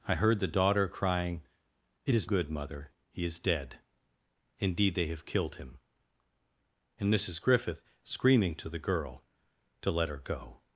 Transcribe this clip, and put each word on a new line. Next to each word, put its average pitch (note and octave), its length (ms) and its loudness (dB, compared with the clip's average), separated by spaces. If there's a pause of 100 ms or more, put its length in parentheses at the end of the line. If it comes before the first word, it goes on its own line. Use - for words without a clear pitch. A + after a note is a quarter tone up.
I F#2+ 80 4
heard G#2+ 240 2
the F#2+ 80 0
daughter F#2+ 400 2
crying, F2 560 -2 (600)
'it C3 100 2
is G#2+ 160 0
good, F2 260 0
mother, D2+ 420 -6 (180)
he F2+ 140 -6
is E2 160 -4
dead, D2+ 400 -2 (800)
indeed F#2+ 360 2
they F2 100 0
have D#2+ 180 -6
killed E2+ 320 -2
him,' C2 220 -14 (1200)
and G2+ 100 2
Missus G2+ 300 0
Griffith - 420 0 (220)
screaming A2+ 520 2
to - 140 -12
the D#2+ 100 -6
girl D#2 440 -4 (560)
to G2 100 -2
let E2 200 0
her D2 80 -8
go. - 420 -8 (160)